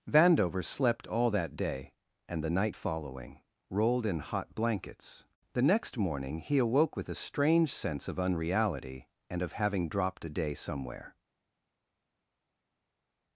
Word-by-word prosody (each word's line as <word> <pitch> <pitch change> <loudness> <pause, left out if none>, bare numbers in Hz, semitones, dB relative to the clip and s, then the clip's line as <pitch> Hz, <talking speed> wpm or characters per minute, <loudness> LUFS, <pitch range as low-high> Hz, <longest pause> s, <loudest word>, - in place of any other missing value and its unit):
Vandover 150 - +6
slept 120 - +1
all 120 +2 +2
that 90 -9 -1
day 65 - -4 0.3
and 85 -3 -3
the 80 - -1
night 95 +5 +1
following, 70 -6 -6 0.3
rolled 110 +4 +2
in 85 -6 0
hot - - -5
blankets. 110 -3 -3 0.3
The 125 - +2
next 185 - +3
morning 80 - -2
he 145 - +1
awoke 130 +6 +4
with - - -5
a - - -4
strange 160 +1 +3
sense 70 -3 -3
of - - -5
unreality 85 - -1 0.2
and 90 0 -2
of 85 - -3
having 100 -5 0
dropped 95 -1 -2
a - - -4
day 75 -1 -2
somewhere. 65 -4 -6
95 Hz, 140 wpm, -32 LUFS, 80-115 Hz, 0.3 s, Vandover